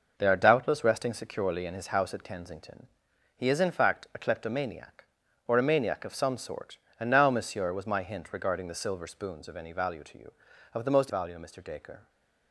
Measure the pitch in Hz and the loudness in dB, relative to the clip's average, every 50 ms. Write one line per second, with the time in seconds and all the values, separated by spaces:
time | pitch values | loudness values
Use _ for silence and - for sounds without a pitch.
0 | _ _ _ _ 101 98 95 92 98 107 117 127 - - 151 - - 113 110 - | _ _ _ _ 4 4 4 8 8 8 8 8 6 0 0 2 4 2 2 2
1 | - 120 117 - - - - 113 101 92 85 90 90 85 90 98 92 - - 98 | -2 -6 -4 -6 -10 -8 -4 -2 -2 0 -2 -2 -4 -6 -6 -8 -6 -2 0 0
2 | 95 - - 95 - - 101 87 87 - 82 78 - - - - - _ _ _ | 0 0 -4 -12 -10 -10 -12 -12 -10 -12 -14 -14 -14 -18 -20 -20 -20 _ _ _
3 | _ _ _ _ _ _ _ _ 123 127 143 151 185 180 - - 123 98 90 - | _ _ _ _ _ _ _ _ 2 2 4 4 2 0 4 4 4 4 4 2
4 | - _ _ - - - 113 - - 110 113 139 143 113 87 73 58 - _ - | -8 _ _ -4 0 0 0 0 -2 -4 -4 -4 -4 -6 -8 -12 -16 -20 _ -20
5 | _ _ _ _ _ _ _ _ _ - 120 120 127 147 156 156 120 98 85 - | _ _ _ _ _ _ _ _ _ 2 2 4 4 4 2 2 2 0 -2 -4
6 | - 101 - - 139 135 131 117 - - - - - - - _ _ _ _ _ | -6 -12 -4 -2 -2 -2 -2 -4 -8 -10 -10 -12 -12 -16 -20 _ _ _ _ _
7 | 113 117 131 139 143 139 127 113 101 - - 107 92 87 90 98 92 110 104 98 | -2 4 6 6 6 6 4 2 -2 -4 -4 -2 -2 -2 -2 -4 -4 -2 -2 -4
8 | 92 85 107 90 80 - - 92 - 98 90 87 92 85 85 - - 107 95 90 | -2 -6 -10 -10 -10 -10 -10 -4 -2 -2 -2 -2 -4 -8 -8 -6 -6 -6 -6 -6
9 | 85 - - _ 104 95 85 76 76 - 78 87 82 82 82 92 92 90 85 76 | -8 -14 -10 _ -10 -10 -10 -10 -14 -14 -12 -12 -12 -10 -4 -4 -2 -2 -4 -8
10 | 71 - - - - - _ _ _ _ - - - - _ 113 117 135 139 139 | -14 -18 -20 -20 -20 -20 _ _ _ _ -20 -20 -20 -10 _ -6 -2 4 4 4
11 | 135 - 104 95 90 87 87 82 82 - - 92 90 87 76 73 - - 78 - | 4 2 -4 -4 -4 -6 -8 -12 -14 -14 -16 -16 -12 -10 -12 -12 -12 -16 -20 -20
12 | _ _ _ _ _ _ _ _ _ _ | _ _ _ _ _ _ _ _ _ _